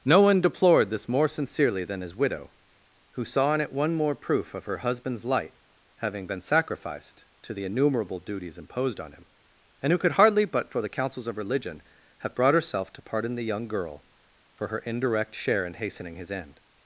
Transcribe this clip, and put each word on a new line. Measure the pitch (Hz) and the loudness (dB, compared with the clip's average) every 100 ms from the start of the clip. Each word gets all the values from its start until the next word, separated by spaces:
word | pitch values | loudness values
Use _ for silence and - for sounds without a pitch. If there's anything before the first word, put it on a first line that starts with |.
No | 131 175 | 6 8
one | 202 196 | 8 6
deplored | 165 - 185 151 101 | 4 4 6 6 4
this | 107 - | 0 0
more | 131 151 | 0 0
sincerely | - 139 - 135 95 | -2 -4 2 2 2
than | 90 95 | -4 -6
his | 90 | -6
widow, | 95 131 78 69 _ _ _ _ _ _ | -2 -2 -2 -10 _ _ _ _ _ _
who | - | -8
saw | 117 139 139 | -2 0 2
in | 151 | 0
it | 147 | -2
one | 135 156 | -2 0
more | 165 151 | 0 -2
proof | 139 - 139 - | -2 -2 -2 -2
of | 95 | -10
her | - 92 | -6 -4
husband's | 123 123 131 117 | -2 -4 -6 -6
light | 113 127 80 _ _ _ _ _ | -2 -2 -2 _ _ _ _ _
having | 110 98 | -6 -4
been | 92 95 | -6 -8
sacrificed | - 156 160 90 87 76 - - _ _ | 0 0 0 -8 -8 -10 -14 -20 _ _
to | - | -12
the | 101 | -8
innumerable | 95 113 147 131 92 92 | -4 2 2 2 -2 -6
duties | - 101 90 80 | -6 -8 -8 -12
imposed | - - 135 104 | -10 -4 -4 -6
on | 78 | -12
him, | 71 - _ _ _ _ _ | -16 -20 _ _ _ _ _
and | 143 | 0
who | 175 | 2
could | 170 | 2
hardly | 143 214 208 | 6 6 6
but | 202 127 - | 2 0 -2
for | 127 | -4
the | 104 | -4
counsels | - 131 131 113 | -2 -4 -4 -8
of | 107 | -6
religion | 101 135 92 76 - _ _ _ | -2 -2 -4 -12 -18 _ _ _
have | - | -6
brought | - 131 | 2 4
herself | 160 - 98 95 | 4 0 -6 -6
to | - | -12
pardon | - 110 117 | -6 -4 -4
the | 120 | -4
young | 113 104 117 | -4 -4 -2
girl | 104 85 73 _ _ _ _ _ | -4 -4 -10 _ _ _ _ _
for | _ 107 | _ -6
her | 110 | -4
indirect | 120 117 127 110 107 | -4 -2 0 0 -2
share | - - 107 | -4 0 0
in | 90 | 0
hastening | 85 104 - 87 | -4 -8 -6 -12
his | 82 87 | -12 -8
end. | 98 73 71 _ _ | -8 -10 -20 _ _